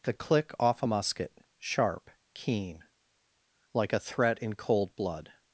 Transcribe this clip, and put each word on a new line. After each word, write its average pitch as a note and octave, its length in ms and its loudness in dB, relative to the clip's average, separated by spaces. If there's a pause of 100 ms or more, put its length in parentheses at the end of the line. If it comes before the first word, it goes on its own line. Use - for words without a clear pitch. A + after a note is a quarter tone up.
The A#2+ 100 -2
click - 460 2
off A#2+ 220 2
a C3 60 0
musket, - 540 -2 (180)
sharp, - 520 0 (240)
keen; F#2 520 -4 (880)
like G#2+ 180 2
a A2+ 80 2
threat A#2 400 0
in A2 160 -6
cold G2+ 400 0
blood! E2+ 380 -6 (200)